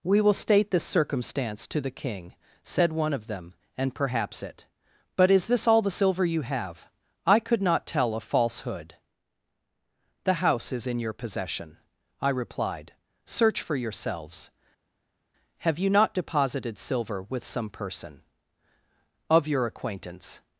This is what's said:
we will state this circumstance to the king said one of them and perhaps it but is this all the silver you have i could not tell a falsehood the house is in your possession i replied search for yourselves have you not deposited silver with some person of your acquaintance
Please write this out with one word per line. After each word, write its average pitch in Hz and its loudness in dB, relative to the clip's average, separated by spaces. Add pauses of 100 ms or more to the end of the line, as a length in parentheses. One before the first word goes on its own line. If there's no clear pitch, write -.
we 196 4
will 208 6
state 208 2
this 175 2
circumstance 123 -2
to - -2
the 131 -4
king 98 -8 (280)
said 170 0
one 156 0
of 107 -6
them 90 -8 (240)
and 131 -2
perhaps 120 -2
it - -12 (500)
but 180 6
is 190 6
this 233 0
all 226 6
the 196 -2
silver 190 2
you 160 0
have 113 -6 (400)
i 214 8
could 220 0
not 175 2
tell 123 2
a 110 -2
falsehood 113 -2 (1300)
the 180 0
house 139 2
is 120 -4
in 120 -2
your 113 -2
possession 87 -6 (420)
i 135 0
replied 107 -4 (320)
search - 0
for 151 -4
yourselves 101 -6 (1080)
have 156 -2
you 190 0
not 202 2
deposited 131 -2
silver 110 -4
with 120 -6
some 110 -6
person 87 -8 (1080)
of 160 4
your 135 0
acquaintance 92 -8 (200)